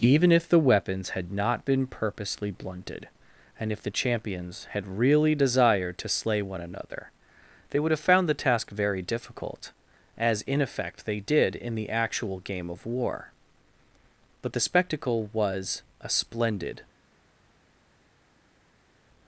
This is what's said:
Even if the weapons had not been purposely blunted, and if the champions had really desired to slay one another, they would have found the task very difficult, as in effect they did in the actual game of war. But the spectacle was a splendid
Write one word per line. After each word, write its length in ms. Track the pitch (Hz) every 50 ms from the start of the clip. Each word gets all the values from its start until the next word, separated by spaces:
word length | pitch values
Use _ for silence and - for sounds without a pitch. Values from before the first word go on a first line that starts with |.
Even 300 | - 123 139 156 175 175
if 180 | 170 170 - -
the 100 | 175 170
weapons 500 | 156 131 110 101 - - 95 95 95 -
had 220 | - 95 90 87
not 320 | 101 101 101 113 123 - -
been 220 | - 135 135 131
purposely 640 | 131 - - 110 107 - - 104 - - - 101 104
blunted, 580 | 95 - - 92 92 90 - - - - - - _ _ - - - - _ _ _ -
and 120 | 110 107
if 120 | 107 - -
the 80 | -
champions 760 | - - - 127 120 110 - 107 95 90 87 90 87 - - -
had 260 | - 107 98 98 95
really 380 | 101 120 135 147 151 151 156 156
desired 640 | 143 139 127 120 131 123 117 107 98 92 90 87 -
to 100 | - 104
slay 320 | - - - 113 107 104
one 200 | 101 95 95 92
another, 500 | 87 85 87 - - _ - - - - _ _ _ _ _ - - - - - _ _
they 100 | - 143
would 100 | 151 160
have 80 | 160 143
found 300 | - - 185 190 185 160
the 40 | 147
task 380 | - - 139 120 113 - -
very 300 | 101 104 101 104 98 95
difficult, 720 | 90 - 113 120 - - 113 - 92 85 - - - - _ _ _ _ _ _ _ _ _
as 240 | - 113 117 113 107 -
in 180 | - 135 143
effect 440 | 139 - - - 90 87 - - -
they 140 | - 107 107
did 380 | 101 - 147 151 120 95 95
in 180 | - - 120 113
the 140 | 110 107 -
actual 500 | 107 117 113 113 - - 120 101 95 92
game 300 | 92 - 98 92 87 87
of 160 | 87 87 -
war. 460 | 113 120 127 123 98 - - - - _ _ _ _ _ _ _ _ _ _ _ _ _ _ _ _ _ _ _ _ _ _
But 120 | - 123 -
the 80 | 120
spectacle 680 | - - - 180 175 - - 143 - 131 117 113 107 104 110
was 480 | 110 107 98 95 98 95 92 - - _ _ _ _
a 80 | - 98
splendid 720 | - - - _ - 113 117 113 107 95 76 65 60 - - _ _ _ _ _ _ _ _ _ _ _ _ _ _ _ _ _ _ _ _ _ _ _ _ _ _ _ _ _ _ _ _ _ _ _ _ _ _ _ _ _ _ _ _ _ _ _ _